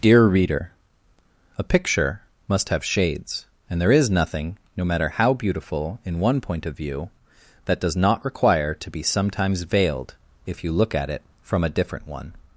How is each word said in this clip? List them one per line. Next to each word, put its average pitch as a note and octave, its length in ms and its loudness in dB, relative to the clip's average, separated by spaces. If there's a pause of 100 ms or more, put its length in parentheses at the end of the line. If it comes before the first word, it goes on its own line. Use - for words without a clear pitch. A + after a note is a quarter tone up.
Dear A2+ 220 8
reader, F2+ 480 2 (880)
a F2 60 -6
picture - 580 0 (260)
must G2 220 -2
have E2 140 -2
shades, - 640 -4 (200)
and E2+ 140 -2
there F#2+ 100 4
is C3+ 200 4
nothing, E2 480 -2 (160)
no F2+ 80 -4
matter E2 240 0
how A#2+ 260 0
beautiful E2+ 720 -4
in E2+ 160 -4
one B2 200 0
point E2 280 -6
of D2 100 -8
view, D2 320 -6 (560)
that F#2 140 0
does E2 160 0
not G2 280 2
require D#2+ 520 2
to - 160 -14
be D#2 100 -8
sometimes G2 600 -2
veiled E2 520 -2 (300)
if - 180 -10
you E2 80 -2
look G2+ 220 2
at C#2+ 160 -2
it D2 140 -8 (180)
from F2 220 -2
a D#2 120 -2
different - 300 -4
one. C#2 320 -12 (180)